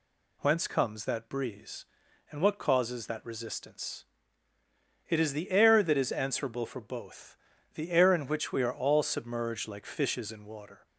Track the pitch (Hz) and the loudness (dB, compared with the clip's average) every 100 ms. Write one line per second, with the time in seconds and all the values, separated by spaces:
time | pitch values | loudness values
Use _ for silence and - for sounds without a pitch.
0 | _ _ _ _ 143 165 - - 117 107 | _ _ _ _ 0 2 0 0 0 -2
1 | - 117 - 139 123 - - - - _ | -4 -4 -4 -4 -4 -6 -14 -14 -16 _
2 | _ _ _ 147 190 196 - 131 117 123 | _ _ _ 0 0 2 2 2 2 -6
3 | - 110 120 110 113 - - - - - | -6 -8 -8 -8 -8 -8 -12 -12 -12 -12
4 | _ _ _ _ _ _ _ _ _ _ | _ _ _ _ _ _ _ _ _ _
5 | _ 156 156 139 185 190 226 220 165 143 | _ 0 2 -2 0 4 6 6 4 2
6 | 127 165 135 - 131 117 117 131 110 123 | 2 -2 -2 -2 -4 -4 -6 -6 -8 -8
7 | 101 - - - _ _ _ - 175 170 | -8 -16 -20 -20 _ _ _ -10 0 6
8 | 185 175 135 151 - 139 123 147 135 151 | 6 6 0 -4 -2 0 0 2 4 4
9 | 151 147 117 120 117 110 - 104 - - | 2 -4 -4 -4 -2 -4 -6 -8 -10 -2
10 | 139 - 104 107 104 107 101 101 _ | -2 -2 -6 -10 -12 -12 -14 -20 _